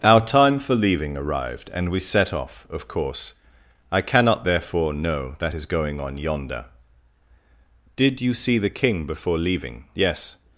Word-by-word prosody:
Our 110 +1 +9
time 140 +5 +5
for 140 -2 0
leaving 90 -10 +1
arrived, 70 +2 -6
and 90 0 -3
we 95 +1 -1
set 95 0 +4
off, - - -8
of - - -10
course; - - -5 0.6
I - - +3
cannot, 120 -2 +4
therefore, 85 -3 0
know 75 -3 -4
that 85 -1 -3
is 80 -2 -7
going 75 -4 -3
on 70 0 -7
yonder." 75 -3 -5 1.3
"Did 130 -1 +3
you 125 0 +1
see 120 0 +4
the 100 -1 0
king 105 - 0
before 85 +3 -3
leaving?" 80 -9 -4
"Yes." - - -1
90 Hz, 160 wpm, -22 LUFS, 75-115 Hz, 1.3 s, Our